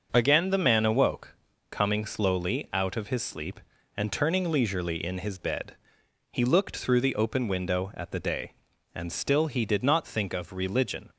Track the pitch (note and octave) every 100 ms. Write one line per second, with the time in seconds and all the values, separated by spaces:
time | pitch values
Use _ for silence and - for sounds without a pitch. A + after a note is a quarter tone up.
0 | _ B2 A#2+ D3+ F#3 F#3+ D3+ A2 A2 A2+
1 | A2+ - - _ _ _ _ - G#2 G#2+
2 | G#2 - G2 F#2 F2+ B2 - F#2+ F#2+ A2+
3 | G#2 B2+ - F#2 D#2+ - - _ _ -
4 | G#2 - D3 F#3 F3 D#3 A2 F#2 F2 E2
5 | F2 F2+ G#2+ F#2 E2 D2 - - _ _
6 | _ _ _ - A#2+ E3+ G3 - - B2
7 | C3+ A#2+ A2 C3 A#2 F#2 F2+ F#2 F#2+ -
8 | E2+ F2+ F2 C#2+ - _ _ _ _ -
9 | E2+ - - C#3+ D#3 A#2+ G#2+ G#2 B2 D#3+
10 | - A2 G2 F2+ F2 F#2 F#2 A2 C3 -
11 | G#2+